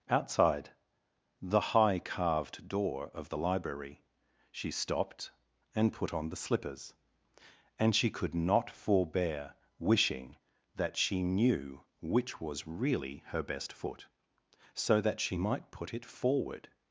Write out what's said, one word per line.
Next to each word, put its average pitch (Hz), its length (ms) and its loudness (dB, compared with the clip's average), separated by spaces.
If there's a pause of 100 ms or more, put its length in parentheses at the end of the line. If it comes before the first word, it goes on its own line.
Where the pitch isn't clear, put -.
Outside 85 600 4 (680)
the 98 200 4
high 104 400 6
carved 85 680 -2
door 87 460 -2
of 78 160 -10
the 76 80 -4
library 76 640 -4 (480)
she - 200 -6
stopped - 600 -4 (440)
and 110 180 4
put - 200 -4
on 80 160 -2
the 78 60 -6
slippers. - 600 -6 (840)
And 110 180 4
she 117 140 2
could 82 240 -2
not 92 380 2
forbear 85 800 0 (260)
wishing 80 580 0 (380)
that 87 220 -4
she 92 260 -2
knew 90 600 0 (180)
which 110 400 -2
was 76 260 -6
really 82 600 -4
her 80 160 -4
best 71 280 -8
foot, - 360 -10 (680)
so - 280 4
that 104 200 0
she - 160 -2
might 104 340 -2
put - 220 -10
it 117 120 -8
forward. 127 640 -2 (220)